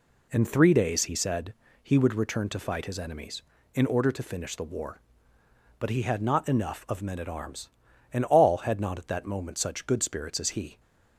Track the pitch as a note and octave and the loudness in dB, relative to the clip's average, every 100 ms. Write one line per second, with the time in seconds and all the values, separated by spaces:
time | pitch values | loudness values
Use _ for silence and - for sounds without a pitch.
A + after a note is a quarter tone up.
0 | _ _ _ A#2+ A2+ C3 E3+ C#3 E2+ E2+ | _ _ _ 0 2 6 8 8 4 0
1 | - E2+ G2 E2+ F2 - _ _ - C#3 | -2 -2 -2 -4 -6 -16 _ _ 2 4
2 | B2+ G#2+ A2 A2+ G2+ G2 - E2+ F2+ F#2 | 4 2 -2 -2 -4 -4 -6 -6 -6 -8
3 | E2 D2+ C2 - _ _ _ - B2+ B2 | -8 -10 -12 -14 _ _ _ 0 2 4
4 | C3 C3 - F2+ E2+ - D#2+ E2+ D2+ - | 2 -2 -8 -8 -8 -8 -8 -8 -8 -12
5 | _ _ _ _ _ _ _ _ A2 A#2+ | _ _ _ _ _ _ _ _ -4 -2
6 | A#2+ G#2+ A2 D3 - B2+ F#2+ - - G2+ | 0 0 2 0 2 0 0 -8 -6 -6
7 | G2 F2+ E2 D#2+ - - - _ _ _ | -4 -6 -6 -8 -10 -12 -18 _ _ _
8 | _ A#2+ B2 D#3 C3 E2+ - G#2 G2+ F2+ | _ -4 6 8 8 4 -2 -2 -2 -4
9 | - F2+ G2 G2 E2+ - F2+ - - B2 | -6 -6 -4 -6 -6 -6 -6 -6 -2 -2
10 | - D#2 C#2+ - - - D2 - _ _ | 0 -4 -6 -6 -4 -4 -8 -14 _ _
11 | _ | _